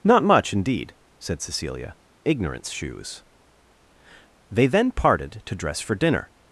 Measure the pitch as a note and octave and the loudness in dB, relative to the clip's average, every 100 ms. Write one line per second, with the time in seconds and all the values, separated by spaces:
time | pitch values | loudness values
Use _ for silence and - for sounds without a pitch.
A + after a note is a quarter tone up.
0 | F#3+ A#3 G3 D#3 - G2+ F#2+ A2+ - _ | 6 4 6 4 4 -2 0 -2 -6 _
1 | _ _ - E2 - - D2+ B1+ B1 - | _ _ -8 -8 -6 -8 -8 -8 -12 -14
2 | _ _ - C#3+ E2 B1 - - C#2 G1+ | _ _ -2 -2 -2 -6 -10 -10 -10 -10
3 | - - _ _ _ _ _ _ _ _ | -14 -16 _ _ _ _ _ _ _ _
4 | _ - _ _ _ G#2 C3 F#3 B3+ - | _ -20 _ _ _ 2 4 4 2 2
5 | D#3 F2+ C#2 A2 - F#2 D#2+ D2 - G#2 | 2 2 -2 -14 -10 -6 -6 -6 -4 0
6 | E3 F#2+ - _ _ | 2 0 -4 _ _